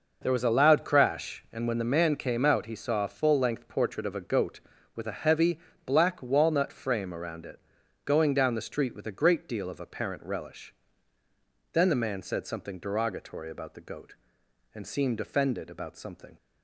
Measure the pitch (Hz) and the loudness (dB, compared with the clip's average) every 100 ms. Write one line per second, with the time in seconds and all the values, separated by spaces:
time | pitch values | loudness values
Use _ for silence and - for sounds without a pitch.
0 | _ _ 135 127 117 120 151 147 - 143 | _ _ 0 2 2 6 6 6 6 4
1 | 113 80 - - - 113 120 117 117 143 | 4 2 -10 -12 -12 -4 -2 0 0 2
2 | 165 143 127 117 143 117 113 110 - 107 | 2 0 -2 0 2 2 -2 -8 -2 -2
3 | 101 - 151 143 123 113 - - 120 - | -2 0 2 4 2 -2 -4 0 0 0
4 | 104 95 92 131 90 - _ _ _ - | -4 -6 0 0 0 -6 _ _ _ -8
5 | 113 104 151 156 170 160 - _ - 143 | -8 -2 2 4 2 0 -12 _ 0 4
6 | 180 - 123 139 160 151 143 - 135 117 | 4 0 0 2 4 2 -2 -6 -2 -2
7 | 95 85 85 82 80 78 _ _ _ _ | -2 -6 -8 -8 -12 -16 _ _ _ _
8 | - 147 156 139 131 113 - - 131 98 | 0 2 4 2 2 0 -4 -2 -2 -4
9 | 107 95 160 175 - 110 92 87 87 - | -10 2 4 4 -2 -4 -4 -8 -12 -6
10 | 107 92 87 95 76 - - _ _ _ | -6 -6 -4 -6 -6 -14 -20 _ _ _
11 | _ _ _ _ _ _ _ 160 185 131 | _ _ _ _ _ _ _ 2 2 2
12 | 113 98 - 107 - 110 101 92 98 104 | 0 -4 -4 -4 -4 -8 -8 -8 -4 -2
13 | 113 92 - 87 80 78 80 87 85 78 | -2 -4 -10 -10 -8 -8 -10 -12 -12 -12
14 | - - _ _ _ _ _ 110 - - | -12 -20 _ _ _ _ _ -14 -8 -2
15 | 135 107 101 143 139 98 92 85 82 - | -2 -2 -2 0 0 0 -6 -8 -10 -8
16 | 101 87 78 76 _ _ | -12 -12 -18 -20 _ _